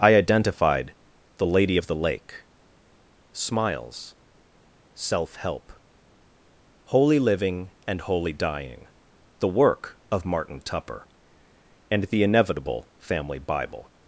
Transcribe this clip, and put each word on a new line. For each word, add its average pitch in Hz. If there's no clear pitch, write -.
I 110
identified 90
"The -
Lady 92
of 85
the 80
Lake," -
Smiles, 85
"Self -
Help," -
"Holy 147
Living 95
and 92
Holy 85
Dying," 73
the 101
work 104
of 90
Martin 80
Tupper, -
and 104
the 104
inevitable 82
family 71
bible. 67